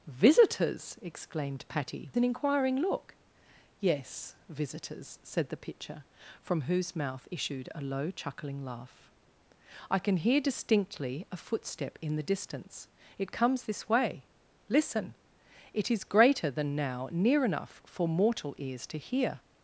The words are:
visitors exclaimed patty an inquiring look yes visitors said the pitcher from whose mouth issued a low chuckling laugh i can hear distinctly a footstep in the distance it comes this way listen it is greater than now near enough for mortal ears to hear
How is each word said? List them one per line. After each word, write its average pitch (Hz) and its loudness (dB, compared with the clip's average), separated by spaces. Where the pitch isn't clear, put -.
visitors 170 4
exclaimed 143 -6
patty - -4
an 240 4
inquiring 262 0
look 339 -2
yes - -2
visitors - -8
said - -2
the 156 -4
pitcher - -12
from 165 -2
whose 180 -2
mouth 135 -6
issued 135 -6
a 151 -8
low 139 -2
chuckling 139 -8
laugh 123 -12
i 196 4
can 190 2
hear 240 4
distinctly 190 0
a 190 -6
footstep - -6
in 151 -2
the 151 -2
distance - -6
it 190 -4
comes 247 2
this - -6
way 220 0
listen 214 0
it - -2
is 226 0
greater 220 6
than 143 -2
now 131 -2
near 233 4
enough - -2
for - -2
mortal 170 2
ears 131 -6
to - -8
hear 151 -2